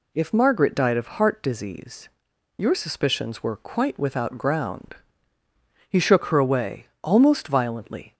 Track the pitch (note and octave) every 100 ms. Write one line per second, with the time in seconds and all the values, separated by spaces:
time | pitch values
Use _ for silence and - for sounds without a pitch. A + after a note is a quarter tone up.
0 | _ - D#3+ G#3+ C4 G#3+ D3 - B2+ A#2+
1 | - - G#3+ - C3+ A2+ G#2 F2 - -
2 | - _ _ _ _ - G#3 F4+ D#3 -
3 | C#3 - A#2 A2+ - G#2+ - - C#4 -
4 | C#3 C3 A#2 B2 C3+ D#3 A2 F#2 - -
5 | _ _ _ _ _ _ _ _ _ F#3
6 | - G3 - D#3 C3 C3 G#2 G#2+ - _
7 | - G#3 C#4+ D4 - C3+ A#2+ A#2 A2 F2+
8 | -